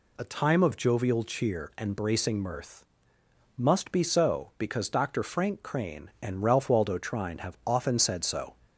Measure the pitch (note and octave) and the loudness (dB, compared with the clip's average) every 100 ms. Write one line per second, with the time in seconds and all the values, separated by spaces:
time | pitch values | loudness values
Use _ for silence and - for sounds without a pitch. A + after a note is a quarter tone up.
0 | _ - - - D3 E3 F3 G#2 B2 A#2+ | _ -14 -12 0 2 6 4 4 2 4
1 | B2 A#2 A2 - A#2 E2+ D2+ - G#2+ G2 | 2 0 -2 -2 -2 -2 -8 -6 -4 -2
2 | G#2+ A2 - G#2+ F#2+ E2+ - - _ _ | 0 0 0 -2 -4 -8 -12 -20 _ _
3 | _ _ _ _ _ - B2 F#3 - F#3 | _ _ _ _ _ 0 2 2 2 -2
4 | E3+ E3+ D#3 D2 - _ G#2+ A#2 G2+ C3 | 2 4 4 2 -4 _ -4 -4 -2 -2
5 | C#3+ - - - G3 G3+ - C#3 F#2 D2+ | 0 -2 -2 -2 -2 -4 -6 -6 -4 -8
6 | C2+ _ - F#2+ G#2+ C3 - A#2 G#2 F2+ | -16 _ -8 0 4 4 4 2 4 -2
7 | - A#2+ F#2 E2 F#2 - - B2 C3+ A#2+ | -4 -4 -4 -6 -12 -8 -2 0 0 0
8 | - F2+ - D2+ C2+ _ _ | 0 0 -4 -4 -8 _ _